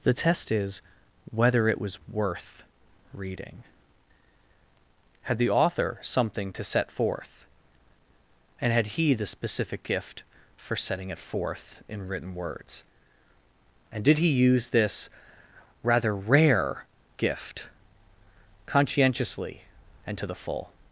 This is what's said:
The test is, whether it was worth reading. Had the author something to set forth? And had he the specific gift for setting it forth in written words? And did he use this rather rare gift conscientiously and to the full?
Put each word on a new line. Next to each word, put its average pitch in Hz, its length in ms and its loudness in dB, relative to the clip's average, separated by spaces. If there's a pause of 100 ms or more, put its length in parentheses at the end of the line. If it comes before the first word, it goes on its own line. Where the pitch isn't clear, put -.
The 123 100 4
test - 380 0
is, 101 300 -2 (440)
whether 113 440 2
it - 100 0
was 101 200 -6 (120)
worth 101 520 -4 (500)
reading. 95 500 -10 (1600)
Had 120 140 -2
the 117 120 2
author 117 520 2
something 107 520 -2
to - 100 -6
set - 260 0
forth? - 400 -4 (1300)
And 120 140 0
had 113 140 2
he 156 260 0
the 107 140 0
specific - 560 -2
gift - 400 -4 (340)
for - 180 -6
setting 92 340 -2
it 87 100 -8
forth - 680 -6
in 101 200 -10
written 92 260 -6
words? - 500 -8 (1080)
And 107 100 -6
did 147 140 6
he 170 100 2
use 127 420 4
this 110 400 2 (760)
rather 117 320 2
rare 107 720 2 (320)
gift - 480 -4 (1000)
conscientiously 131 960 2 (440)
and 104 120 -6
to - 80 -4
the 90 100 -6
full? - 340 -6 (220)